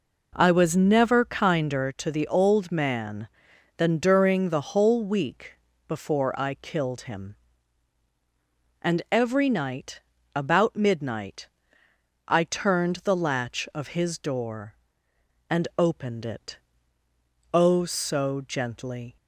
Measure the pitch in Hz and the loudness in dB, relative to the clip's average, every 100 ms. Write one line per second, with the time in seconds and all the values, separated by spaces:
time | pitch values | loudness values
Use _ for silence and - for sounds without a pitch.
0 | _ _ _ - 175 175 175 180 190 220 | _ _ _ 2 4 6 4 4 6 6
1 | 233 240 240 - 196 170 151 135 131 - | 6 4 2 0 2 2 0 -2 -4 -4
2 | 165 151 151 170 196 214 180 170 143 120 | -4 -2 0 2 4 2 0 -2 -2 -2
3 | 107 104 110 _ _ _ _ - 170 160 | -6 -10 -12 _ _ _ _ -2 0 2
4 | 185 190 190 190 185 156 - 202 214 240 | 4 4 4 2 0 -2 -2 2 2 2
5 | 202 208 135 - - _ _ _ _ - | -2 -2 -4 -8 -20 _ _ _ _ -10
6 | - 147 131 - 139 139 - 165 131 123 | -2 0 0 -2 -6 -6 -8 -4 -4 -6
7 | - 98 98 - _ _ _ _ _ _ | -10 -12 -12 -18 _ _ _ _ _ _
8 | _ _ _ _ _ _ _ _ 175 170 | _ _ _ _ _ _ _ _ -2 -2
9 | - 220 240 262 277 202 135 127 - - | 0 0 2 0 0 0 -2 -8 -12 -20
10 | _ _ _ 143 139 170 226 - 208 170 | _ _ _ -6 2 2 2 2 0 0
11 | 139 110 98 - - _ _ _ _ _ | -4 -6 -8 -14 -20 _ _ _ _ _
12 | _ _ - 160 165 - 208 180 175 180 | _ _ 0 0 0 -2 0 2 0 -2
13 | - 185 160 131 120 - - 156 135 175 | -2 0 0 -2 -4 -8 -8 -10 -8 -4
14 | 175 160 151 127 117 110 107 _ _ _ | -4 -4 -6 -4 -6 -8 -14 _ _ _
15 | _ _ _ _ _ 170 165 - 170 - | _ _ _ _ _ -2 0 0 0 0
16 | 127 117 113 104 - - _ _ _ _ | -8 -8 -8 -10 -14 -20 _ _ _ _
17 | _ _ _ _ _ 170 175 180 175 - | _ _ _ _ _ 4 4 4 0 -6
18 | - 147 139 139 135 143 120 110 127 123 | -4 -2 -2 -4 -6 -4 -4 -6 -10 -10
19 | 120 _ | -12 _